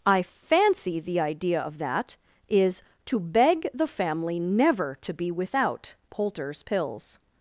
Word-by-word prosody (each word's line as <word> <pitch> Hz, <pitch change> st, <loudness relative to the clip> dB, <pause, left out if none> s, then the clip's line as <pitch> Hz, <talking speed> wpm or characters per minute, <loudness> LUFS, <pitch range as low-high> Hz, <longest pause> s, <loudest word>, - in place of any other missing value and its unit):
I 195 Hz, -2 st, +6 dB
fancy 320 Hz, -, +2 dB
the 175 Hz, +2 st, -2 dB
idea 160 Hz, +2 st, 0 dB
of 150 Hz, 0 st, -7 dB
that 165 Hz, +10 st, -3 dB, 0.3 s
is 190 Hz, -3 st, +4 dB, 0.3 s
to 245 Hz, -, +1 dB
beg 245 Hz, -, +4 dB
the 320 Hz, +5 st, 0 dB
family 170 Hz, -, -2 dB
never 190 Hz, -, +2 dB
to 185 Hz, -, -5 dB
be 175 Hz, +2 st, -4 dB
without 185 Hz, +10 st, -2 dB
Poulter's 170 Hz, -9 st, -5 dB
Pills. -, -, -3 dB
180 Hz, 140 wpm, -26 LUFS, 165-235 Hz, 0.3 s, I